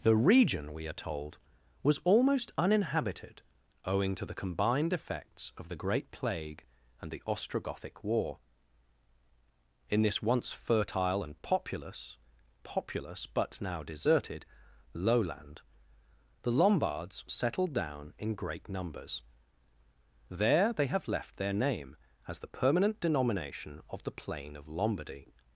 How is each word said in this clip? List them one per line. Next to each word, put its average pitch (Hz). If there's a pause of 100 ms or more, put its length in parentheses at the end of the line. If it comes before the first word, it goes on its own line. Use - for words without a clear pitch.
The 110
region, 120
we 80
are 78
told, 73 (460)
was 147
almost 254
uninhabited 156 (420)
owing 98
to 95
the 90
combined 117
effects -
of 85
the 85
great 98
plague 80 (360)
and 82
the 76
Ostrogothic -
war. 101 (1500)
In 107
this 104
once 117
fertile 101
and 73
populous - (460)
populous, -
but -
now 90
deserted, 80 (480)
lowland, 82 (840)
the 123
Lombards 117
settled 156
down 76
in 107
great 85
numbers. 82 (1040)
There 135
they 151
have 135
left -
their 98
name 98 (320)
as -
the -
permanent 180
denomination 95
of -
the -
plain 73
of 73
Lombardy. 80 (220)